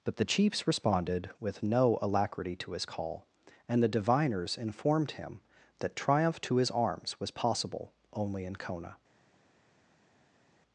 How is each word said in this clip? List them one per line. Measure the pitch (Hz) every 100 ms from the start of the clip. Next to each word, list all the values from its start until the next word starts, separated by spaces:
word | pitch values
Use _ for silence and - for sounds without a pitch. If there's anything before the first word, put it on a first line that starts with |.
But | -
the | -
chiefs | 104 - 196 - -
responded | - 113 95 87 90 92 -
with | 107 -
no | 104 120 127 107
alacrity | 104 98 101 - 90 90
to | -
his | 90
call, | - - 82 78 _ _ - - -
and | 120
the | 117
diviners | 113 101 127 156 98 87 -
informed | 110 104 147 156 147
him | - - - _ _ _ _
that | - -
triumph | - 143 165 156
to | - 123
his | 123
arms | 110 113 85 - -
was | 98
possible | - 120 107 92 - - _ _
only | 110 101 98
in | 92 95
Kona. | - 90 85 - _ _ _ _ _ _ _ _ _ _ _ _ _ _ _ _ _